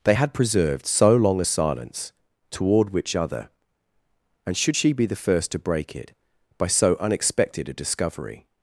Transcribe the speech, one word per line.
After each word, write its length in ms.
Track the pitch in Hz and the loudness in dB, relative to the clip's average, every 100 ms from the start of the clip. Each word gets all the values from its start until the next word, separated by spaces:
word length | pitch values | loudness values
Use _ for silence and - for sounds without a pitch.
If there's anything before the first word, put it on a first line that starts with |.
They 120 | - | 4
had 200 | 107 143 | 2 0
preserved 540 | - 117 107 80 69 - | 0 0 2 2 -2 -4
so 280 | - 107 | 4 6
long 260 | 120 104 95 | 6 4 2
a 40 | |
silence 680 | 85 - 78 64 60 - - _ _ _ _ | -2 0 -2 -2 -8 -12 -14 _ _ _ _
toward 400 | - 95 107 104 | -4 2 4 2
which 240 | 92 - | -2 -4
other 340 | 92 82 58 53 _ _ _ _ _ _ _ _ _ - | -4 -4 -6 -12 _ _ _ _ _ _ _ _ _ -8
and 100 | 90 | -2
should 200 | - | -2
she 180 | 147 151 | 0 0
be 140 | 131 110 | 0 -2
the 100 | 98 | -2
first 340 | - 87 - | 0 0 0
to 60 | 82 | -6
break 380 | 87 82 76 67 | -4 -4 -4 -12
it 160 | - _ _ _ _ _ | -16 _ _ _ _ _
by 100 | 87 | -2
so 300 | - 98 87 | 2 2 2
unexpected 680 | 107 104 - - - - 71 | 0 -2 -2 0 -2 -4 -10
a 60 | |
discovery? 720 | 65 69 - 85 - 57 57 _ _ | -8 -8 -4 -4 -6 -12 -14 _ _